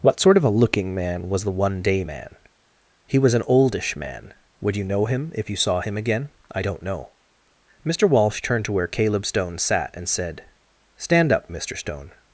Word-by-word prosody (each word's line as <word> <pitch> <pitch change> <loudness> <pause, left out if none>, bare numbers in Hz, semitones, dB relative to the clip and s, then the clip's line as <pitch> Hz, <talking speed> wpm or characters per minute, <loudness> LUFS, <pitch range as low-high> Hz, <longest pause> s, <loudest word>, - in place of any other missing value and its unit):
'What - - +4
sort 195 0 +8
of - - +4
a - - +5
looking 105 -4 +2
man 90 -1 -4
was 95 0 -1
the 100 - -2
one 95 -1 -1
day 95 0 +2
man?'" 75 -8 -11 0.7
'He 135 - +2
was 130 -3 +5
an 120 -1 +2
oldish 130 0 +3
man." - - -11 0.3
Would 105 0 -1
you 100 - -3
know 100 +2 0
him 130 +7 -3
if 110 -1 -5
you 105 - -4
saw 90 0 +2
him 105 +2 -5
again?" 115 +6 -2 0.2
'I 95 - -3
don't 95 -3 -4
know." 95 -6 -7 0.7
Mister 170 +6 +3
Walsh 105 - +3
turned 120 -4 -1
to 105 - -3
where 90 -3 0
Caleb 105 -1 0
Stone 90 -5 -2
sat - - +1
and 90 0 -8
said: 85 -2 -2 0.5
''Stand 170 -3 +3
up, - - +1
Mister - - -7
Stone." 70 -1 -9
100 Hz, 205 wpm, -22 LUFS, 90-120 Hz, 0.7 s, sort